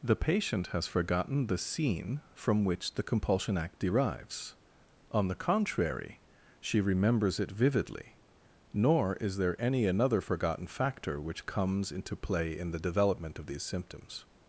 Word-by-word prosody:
The 115 -3 +4
patient 160 - +1
has 85 -1 -2
forgotten 90 - 0
the 90 - +1
scene 125 - -1
from 105 -3 +2
which 90 -1 -1
the - - -1
compulsion 95 +1 +1
act 85 +2 -5
derives 115 +7 -1 0.6
on 105 -3 +2
the 95 - -2
contrary, 210 -1 0 0.4
she 110 - +1
remembers 100 0 +3
it - - -1
vividly, 125 +7 0 0.5
nor 120 - +4
is 100 -3 -3
there 90 +1 0
any 120 -2 +2
another 110 +3 +3
forgotten 95 - -2
factor 70 - -3
which 80 +2 -7
comes 95 0 0
into - - -6
play 80 -1 -2
in 85 -1 -4
the 85 - -4
development 90 -2 +1
of - - -10
these 70 - -6
symptoms. 90 -1 -7
95 Hz, 150 wpm, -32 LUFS, 90-115 Hz, 0.6 s, The